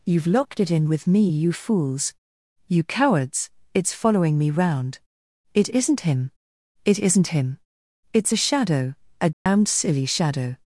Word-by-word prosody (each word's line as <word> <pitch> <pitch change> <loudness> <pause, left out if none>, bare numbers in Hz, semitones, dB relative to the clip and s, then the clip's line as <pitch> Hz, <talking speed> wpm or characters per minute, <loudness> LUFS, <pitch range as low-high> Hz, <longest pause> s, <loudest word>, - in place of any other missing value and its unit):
You've 170 -4 0
locked 250 +8 0
it 195 -4 +1
in 155 -2 +2
with 155 +1 -2
me, 190 +3 +4
you 170 -4 +1
fools! 145 - -2 0.5
You 175 -4 +1
cowards, 170 - 0 0.2
it's 190 -1 +1
following 190 -9 +2
me 150 0 +1
round! 150 -6 -1 0.6
It 205 -2 +3
isn't 255 +4 +1
him! 135 -6 -2 0.5
It 205 -1 +4
isn't 190 -4 +3
him! 140 -4 -3 0.5
It's 225 0 +2
a 225 - +2
shadow, 160 - +1 0.3
a 170 - +3
damned 195 +6 +1
silly 145 -10 +1
shadow. 130 -4 -2
170 Hz, 150 wpm, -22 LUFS, 145-205 Hz, 0.6 s, me